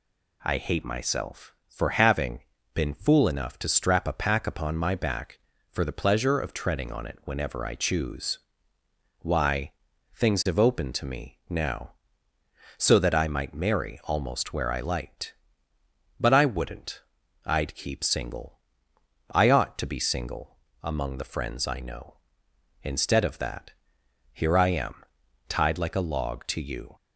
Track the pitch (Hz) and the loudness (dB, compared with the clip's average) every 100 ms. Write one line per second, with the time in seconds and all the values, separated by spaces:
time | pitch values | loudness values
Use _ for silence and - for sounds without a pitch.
0 | _ _ _ _ - 69 - 82 62 60 | _ _ _ _ -4 -4 0 -2 -2 -6
1 | - 60 50 - - _ _ - 76 - | -4 -4 -6 -12 -20 _ _ -2 -2 4
2 | 113 95 65 62 _ _ _ - 73 71 | 4 4 -2 -6 _ _ _ -2 -2 0
3 | - 151 101 69 62 - 92 - - 90 | 4 6 4 0 -6 -6 -2 0 4 2
4 | - - 104 107 - - 78 80 85 92 | 2 -4 0 0 -2 -4 -4 0 -2 -2
5 | 76 57 - - _ _ _ - 76 - | -2 -4 -8 -20 _ _ _ -2 -2 0
6 | 98 107 131 139 - - - 73 60 55 | 2 2 2 0 -4 -4 -2 -2 -4 -8
7 | 57 - - 69 71 62 55 58 - 90 | -8 -10 -6 -4 -4 -4 -6 -4 -2 0
8 | 64 64 - - _ _ _ _ _ _ | -2 -6 -8 -8 _ _ _ _ _ _
9 | _ _ 80 85 73 71 69 _ _ _ | _ _ 0 2 4 0 -4 _ _ _
10 | _ - 117 101 98 87 117 123 69 - | _ 0 2 4 2 4 4 4 -4 -4
11 | 67 62 55 _ _ 82 76 53 - _ | -6 -8 -10 _ _ -2 -2 -4 -10 _
12 | _ _ _ _ _ _ - - - 110 | _ _ _ _ _ _ -20 -4 6 6
13 | 90 80 80 71 69 76 92 101 53 - | 6 2 2 -2 -4 -2 0 0 -4 -10
14 | - 76 65 64 - 76 60 62 67 85 | -4 -4 -2 -6 -6 -4 -2 -2 -2 -4
15 | - _ - _ _ _ _ _ _ _ | -6 _ -14 _ _ _ _ _ _ _
16 | _ _ 117 135 143 92 73 55 - - | _ _ 4 4 4 0 -4 -6 -12 -14
17 | _ _ _ _ - 78 78 - 80 65 | _ _ _ _ -2 0 -2 -6 -10 -6
18 | - - 60 60 52 _ _ _ _ _ | -4 -4 -4 -10 -12 _ _ _ _ _
19 | _ _ _ 87 113 135 87 - - 69 | _ _ _ 4 6 6 4 -4 -6 -4
20 | - 69 62 57 - _ _ _ 82 76 | -4 -4 -6 -8 -12 _ _ _ -4 -2
21 | 69 65 65 - 58 60 67 64 64 58 | -2 -4 -6 -4 -6 -4 -6 -4 -8 -10
22 | 62 _ _ _ _ _ _ _ - 67 | -14 _ _ _ _ _ _ _ -4 -2
23 | - 110 92 - 57 50 - _ _ _ | 2 2 2 -4 -8 -8 -16 _ _ _
24 | _ _ _ - 78 90 92 85 53 - | _ _ _ -2 2 4 4 2 -4 -10
25 | - _ _ _ _ - 78 80 82 101 | -20 _ _ _ _ 0 2 2 -2 -2
26 | 85 71 58 60 - - 69 60 55 - | -2 -2 -2 -6 -8 -8 -6 -8 -10 -20
27 | _ | _